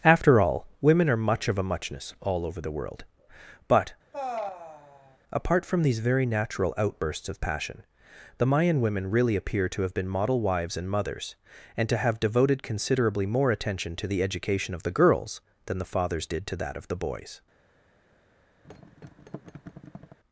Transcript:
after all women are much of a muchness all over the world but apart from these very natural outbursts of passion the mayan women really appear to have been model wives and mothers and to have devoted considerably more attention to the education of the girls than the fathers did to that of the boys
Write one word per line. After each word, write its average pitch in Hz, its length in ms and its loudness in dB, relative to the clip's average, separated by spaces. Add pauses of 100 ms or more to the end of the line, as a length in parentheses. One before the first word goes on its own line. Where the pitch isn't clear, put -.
after 156 380 8
all 78 260 0 (140)
women 160 300 4
are 117 60 2
much 110 300 0
of 101 120 0
a 95 40 -2
muchness 85 580 -6
all 90 220 -2
over 85 160 -6
the 80 120 -8
world 69 340 -8 (640)
but - 260 4 (1400)
apart - 320 0
from 175 160 0
these 135 160 4
very 127 300 2
natural 107 500 0
outbursts - 520 -2
of - 120 -8
passion - 420 -6 (540)
the 120 80 2
mayan 151 340 4
women 104 300 0
really 117 260 4
appear 95 340 0
to - 120 -4
have 92 140 -2
been 92 120 -2
model 101 340 0
wives 90 360 0
and 87 100 -6
mothers 95 480 -4 (400)
and 113 140 -2
to 117 80 0
have 110 220 0
devoted 127 420 2
considerably 107 640 0
more 123 260 0
attention 92 460 -4
to - 100 -6
the 92 140 0
education 98 540 -2
of 82 80 -12
the 87 80 -2
girls 107 500 2 (240)
than 95 140 -4
the 92 120 -6
fathers 87 360 -2
did 80 180 -6
to 92 120 -6
that 71 200 -6
of - 120 -14
the 90 80 -4
boys 69 440 -8 (3000)